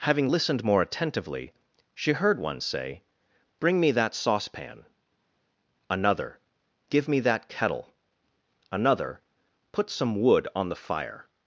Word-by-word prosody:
Having 145 -3 +3
listened 140 -7 +2
more 100 -2 +4
attentively, 65 0 -3 0.4
she 150 - +1
heard 205 +6 +3
one 70 -5 -5
say, 65 +1 -4 0.6
"Bring 175 +3 +3
me 155 -3 +6
that 115 -4 +1
saucepan;" 105 -1 -3 1.0
another, 95 +2 0 0.5
"Give 145 0 +2
me 140 -3 +2
that 120 -3 +1
kettle;" - - -3 0.8
another, - - +1 0.5
"Put 210 0 -1
some 115 -6 -1
wood 125 - +5
on 95 -1 -1
the 85 - -5
fire." 80 - -6
120 Hz, 125 wpm, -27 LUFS, 95-150 Hz, 1.0 s, me